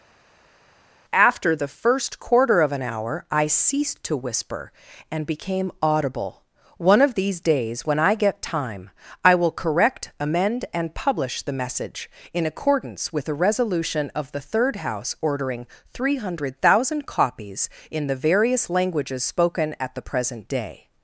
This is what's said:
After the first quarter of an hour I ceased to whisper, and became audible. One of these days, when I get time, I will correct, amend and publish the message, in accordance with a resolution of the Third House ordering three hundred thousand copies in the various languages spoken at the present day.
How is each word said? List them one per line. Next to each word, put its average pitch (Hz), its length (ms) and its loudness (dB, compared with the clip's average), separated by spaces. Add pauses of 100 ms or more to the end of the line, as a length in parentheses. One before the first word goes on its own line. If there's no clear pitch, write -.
(1120)
After 190 420 4
the 147 140 -4
first - 500 -2
quarter 240 400 4
of 147 140 2
an 135 80 -4
hour 117 500 -4
I 151 160 2
ceased - 560 -2
to 151 140 -2
whisper, 110 560 -6 (360)
and 156 160 -4
became 190 460 -4 (100)
audible. 139 640 -2 (340)
One 190 240 6
of 269 140 4
these 190 240 -2
days, 123 460 0
when 147 120 0
I 165 160 4
get 202 280 0
time, 110 500 -6 (320)
I 180 100 8
will 175 200 2
correct, 175 680 0
amend 185 540 0
and 165 200 -4
publish 175 480 -2
the 139 120 -6
message, 127 560 -6 (240)
in 170 120 0
accordance 156 680 -2
with 151 160 -2
a 151 40 -2
resolution 170 800 0
of 151 200 -6
the 143 80 -6
Third 220 360 -2
House 117 440 -6
ordering 131 440 -2 (280)
three 269 240 -2
hundred 170 440 -6
thousand 240 460 4
copies 110 640 -2 (200)
in 151 180 -2
the 139 80 0
various 202 540 2
languages 170 540 -2
spoken 170 560 0
at - 160 -6
the 127 80 -6
present 123 480 -6
day. 107 400 -6 (140)